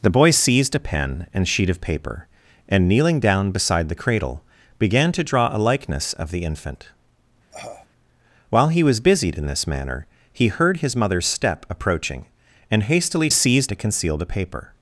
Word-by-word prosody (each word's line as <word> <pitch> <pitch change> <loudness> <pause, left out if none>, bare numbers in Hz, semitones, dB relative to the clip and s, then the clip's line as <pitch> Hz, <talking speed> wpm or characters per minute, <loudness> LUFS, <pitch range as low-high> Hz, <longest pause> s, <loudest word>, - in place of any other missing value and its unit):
The - - +5
boy 150 +6 +6
seized 135 -2 +4
a 150 - +1
pen 75 - -6
and 95 -2 -2
sheet 95 +2 +1
of 90 -1 -2
paper, 85 -3 -8 0.4
and 95 -2 +2
kneeling 150 - +3
down 100 -4 +2
beside 90 -3 0
the 85 +2 -9
cradle, 110 - -2 0.4
began 125 - +3
to 175 0 -2
draw 130 -7 0
a 105 - -2
likeness 110 - -1
of 80 -1 -10
the 90 -1 -5
infant. 75 -2 -9 1.6
While 145 - +4
he 165 +1 +2
was 135 -7 +3
busied 190 - +2
in 75 -1 -6
this 70 0 -3
manner, 65 -2 -7 0.3
he 120 -3 +2
heard 170 - +1
his 135 -5 -3
mother's 95 -6 0
step - - -1
approaching, 65 -3 -4 0.4
and 110 -1 +1
hastily 170 - +1
seized 130 -4 +4
to 100 - -6
conceal 100 -8 -2
the 90 - -6
paper. 95 -3 -9
105 Hz, 175 wpm, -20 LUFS, 85-135 Hz, 1.6 s, boy